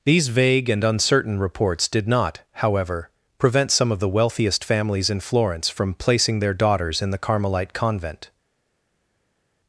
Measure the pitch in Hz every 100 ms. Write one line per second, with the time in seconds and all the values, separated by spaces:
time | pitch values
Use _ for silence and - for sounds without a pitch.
0 | - 170 135 117 131 131 123 104 110 110
1 | - 135 110 101 95 - 101 85 - 113
2 | 101 123 90 - _ - 113 101 90 85
3 | - _ _ _ 131 131 135 - 120 101
4 | 98 101 117 - 107 - - 110 107 98
5 | 95 101 - 123 107 82 - - 98 92
6 | - 123 - 107 101 95 107 101 85 80
7 | 98 95 - 107 98 92 95 - 117 104
8 | 82 76 - _ _ _ _ _ _ _
9 | _ _ _ _ _ _